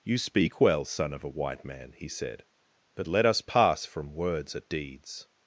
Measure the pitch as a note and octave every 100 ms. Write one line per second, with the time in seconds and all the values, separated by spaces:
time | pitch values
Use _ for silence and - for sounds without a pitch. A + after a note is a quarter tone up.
0 | - A#2+ - G#2 E2+ - A2+ D2+ C#2 -
1 | D2+ C#2+ D2 D2 C#2 C2 C#2+ C2+ C2 -
2 | D#2 - C2 A1 _ _ _ _ _ -
3 | E2+ F#2+ A2+ A2 - B2 G2+ D2+ - -
4 | D2 D2 F2+ D#2+ C#2+ - _ D#2 C#2+ C2+
5 | - - - _